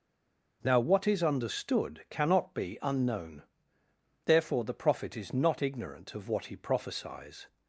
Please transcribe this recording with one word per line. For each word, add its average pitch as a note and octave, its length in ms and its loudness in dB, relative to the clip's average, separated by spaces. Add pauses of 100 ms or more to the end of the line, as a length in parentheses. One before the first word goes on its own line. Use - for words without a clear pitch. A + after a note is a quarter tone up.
(640)
Now B2+ 160 6
what F3+ 280 4
is F#3+ 160 2
understood C3+ 840 0
cannot E3 440 2
be G2+ 280 -4
unknown. A#2 640 -2 (840)
Therefore D#3 400 4
the A#2+ 80 -4
prophet - 420 -2
is G#2 160 -8
not D3 300 2
ignorant G#2+ 520 -6
of G#2 140 -8
what G#2+ 180 -2
he G2+ 100 -10
prophesies. D2+ 920 -6 (200)